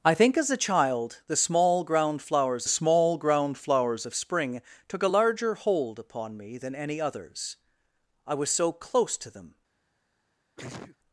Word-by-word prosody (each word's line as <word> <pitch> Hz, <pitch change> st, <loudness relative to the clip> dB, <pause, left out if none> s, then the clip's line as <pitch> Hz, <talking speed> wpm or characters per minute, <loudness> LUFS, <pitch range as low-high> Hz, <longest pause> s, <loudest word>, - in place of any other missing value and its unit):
I 160 Hz, 0 st, +6 dB
think 235 Hz, +8 st, +6 dB
as 320 Hz, -3 st, +2 dB
a 265 Hz, -, +1 dB
child 130 Hz, -, 0 dB
the 155 Hz, -, -3 dB
small 175 Hz, +3 st, +4 dB
ground 155 Hz, -3 st, 0 dB
flowers 130 Hz, -5 st, 0 dB
small 165 Hz, +1 st, +3 dB
ground 145 Hz, -3 st, 0 dB
flowers 125 Hz, -5 st, 0 dB
of 120 Hz, -, -11 dB
spring 135 Hz, -9 st, -3 dB, 0.3 s
took 195 Hz, -, -8 dB
a 195 Hz, -, +4 dB
larger 225 Hz, +3 st, +2 dB
hold 145 Hz, -, -2 dB
upon 110 Hz, -2 st, -11 dB
me 105 Hz, +4 st, -14 dB
than 130 Hz, +1 st, -9 dB
any 150 Hz, +2 st, -7 dB
others: 150 Hz, -3 st, -7 dB, 0.7 s
I 150 Hz, -, -4 dB
was 145 Hz, 0 st, -2 dB
so 170 Hz, -1 st, +2 dB
close 450 Hz, -, -1 dB
to -, -, -12 dB
them. -, -, -21 dB
155 Hz, 155 wpm, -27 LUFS, 130-180 Hz, 0.7 s, I